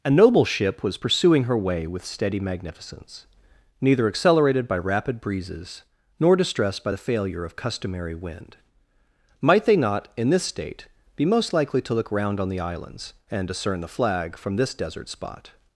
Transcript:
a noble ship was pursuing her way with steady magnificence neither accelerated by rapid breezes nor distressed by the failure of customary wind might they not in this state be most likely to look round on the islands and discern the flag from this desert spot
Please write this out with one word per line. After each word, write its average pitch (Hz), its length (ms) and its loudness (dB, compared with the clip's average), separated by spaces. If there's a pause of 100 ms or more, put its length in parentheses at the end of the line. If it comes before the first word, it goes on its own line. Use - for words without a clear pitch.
a 147 60 0
noble 180 360 8
ship - 360 -2
was 98 160 -2
pursuing 143 500 4
her 120 120 0
way 90 280 -2
with 90 200 -8
steady 101 340 -4
magnificence - 880 -10 (540)
neither 127 260 4
accelerated 139 640 2
by 92 100 0
rapid 101 400 -2
breezes 90 640 -8 (380)
nor 180 160 6
distressed 117 480 0
by 101 80 -2
the 95 80 -4
failure 98 440 -2
of 82 140 -10
customary 90 560 -6
wind 85 440 -12 (840)
might 180 240 4
they 214 120 6
not 104 380 0
in 117 140 0
this 180 140 2
state - 440 -10 (280)
be 139 100 0
most 220 260 0
likely 143 300 0
to 120 140 -4
look 113 160 -2
round 101 280 -2
on 95 100 -2
the 92 100 -4
islands 87 560 -10 (160)
and 98 160 -4
discern 92 340 -4
the 85 60 -8
flag 90 500 -4
from 101 200 -6
this 127 180 -2
desert - 340 -10
spot - 440 -14 (220)